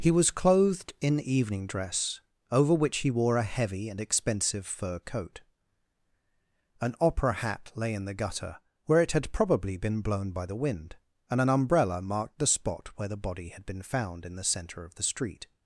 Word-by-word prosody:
He 165 - +5
was 170 -1 +6
clothed 190 +1 +4
in 145 +1 +2
evening 125 -9 -1
dress, 95 -3 -2 0.3
over 145 +6 +6
which 155 -4 +3
he 140 - +1
wore 120 0 +2
a 110 -5 -1
heavy 105 -3 -3
and 105 -1 -8
expensive 105 -2 +1
fur 90 -1 -5
coat. 85 - -9 1.4
An 120 0 -2
opera 165 -1 +3
hat - - -5
lay 115 0 -2
in 100 -2 -5
the 100 0 -7
gutter, - - -5 0.3
where 160 +2 +6
it 165 - -2
had 155 -3 0
probably 100 - +1
been 110 +3 -2
blown 100 -2 -3
by 90 0 -6
the 100 - -7
wind, 100 - -4 0.3
and 125 - +1
an 130 0 +4
umbrella 130 - +3
marked 105 +3 -5
the - - +1
spot - - +1
where 105 - -5
the 105 0 -9
body 90 -3 -7
had 95 +1 -17
been 95 -2 -10
found 95 -7 -4
in 90 +1 -11
the 95 - -10
centre 85 -4 -1
of 85 0 -20
the - - -10
street. - - -2
105 Hz, 190 wpm, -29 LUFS, 95-135 Hz, 1.4 s, was